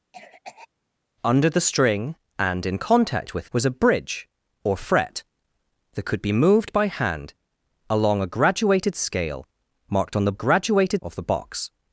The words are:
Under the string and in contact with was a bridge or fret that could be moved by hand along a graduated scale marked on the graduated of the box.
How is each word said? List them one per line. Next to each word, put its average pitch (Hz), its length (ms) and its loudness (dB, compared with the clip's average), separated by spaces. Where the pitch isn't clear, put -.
Under 139 240 4
the 175 120 2
string 120 540 0
and 92 260 0
in 95 140 -2
contact 226 560 0
with 82 180 -6
was 120 100 2
a 135 60 2
bridge 131 580 -2
or 98 140 2
fret - 480 -2
that - 120 -8
could - 160 -4
be 104 120 0
moved 190 400 2
by 208 140 0
hand 82 460 -4
along 107 320 2
a 95 60 -2
graduated 185 680 0
scale 76 540 -4
marked 98 280 -2
on 101 80 2
the 98 120 0
graduated 190 680 0
of 87 120 -10
the 90 80 -8
box. - 480 -6